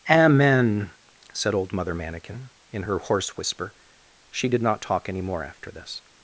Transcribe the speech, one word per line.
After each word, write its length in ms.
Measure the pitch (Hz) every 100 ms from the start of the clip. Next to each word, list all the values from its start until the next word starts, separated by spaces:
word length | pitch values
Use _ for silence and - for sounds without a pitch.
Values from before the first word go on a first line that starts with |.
| -
'Amen!' 800 | 165 160 139 143 131 120 104 104 - _ _ -
said 200 | - 110
old 200 | 101 95
Mother 200 | 98 87
Manikin, 560 | 85 82 85 - 113 131 _ _
in 120 | 107
her 160 | 98 95
hoarse 380 | - 101 - -
whisper. 380 | 92 - 92 _ _ _ _ _ _
She 180 | - 127
did 140 | 120
not 200 | 113 107
talk 280 | - 92 -
any 120 | 95
more 220 | 92 87
after 280 | 71 - -
this. 300 | 82 - - _ _